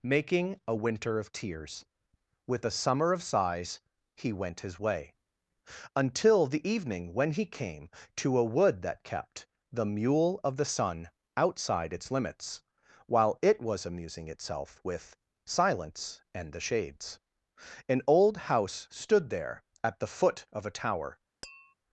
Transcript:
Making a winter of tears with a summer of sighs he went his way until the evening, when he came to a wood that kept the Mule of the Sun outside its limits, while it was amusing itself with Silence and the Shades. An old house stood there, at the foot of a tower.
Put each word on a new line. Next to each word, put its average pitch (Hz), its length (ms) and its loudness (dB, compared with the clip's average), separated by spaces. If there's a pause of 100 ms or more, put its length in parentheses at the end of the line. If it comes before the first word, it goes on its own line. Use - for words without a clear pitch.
Making 175 640 0
a 113 80 0
winter 110 440 -2
of 104 120 -8
tears 78 540 -10 (640)
with 123 180 -2
a 110 60 0
summer 143 420 2
of 180 80 -2
sighs 90 600 0 (340)
he 120 180 -2
went 90 320 -6
his 90 140 -8
way 98 340 -2 (840)
until 156 520 6
the 135 200 -2
evening, 113 460 -2
when 143 220 0
he 202 120 0
came 78 440 -10 (260)
to 127 220 2
a 120 60 6
wood 120 380 2
that - 220 -6
kept - 420 -8 (280)
the 117 100 0
Mule 139 580 2
of 135 140 -2
the 147 80 -2
Sun 87 460 -2 (260)
outside 101 560 0
its - 180 -10
limits, - 540 -6 (440)
while 110 340 4
it 208 180 4
was 110 260 -4
amusing 85 440 -8
itself - 560 -8
with 87 320 -6 (280)
Silence 117 760 -2 (120)
and 80 200 -8
the 85 80 -8
Shades. 87 580 -4 (680)
An 127 180 4
old 185 400 6
house 113 420 0
stood 196 380 2
there, 80 360 -6 (200)
at 110 160 -2
the - 80 -2
foot - 420 2
of 104 160 -6
a - 60 -4
tower. 85 480 -4 (720)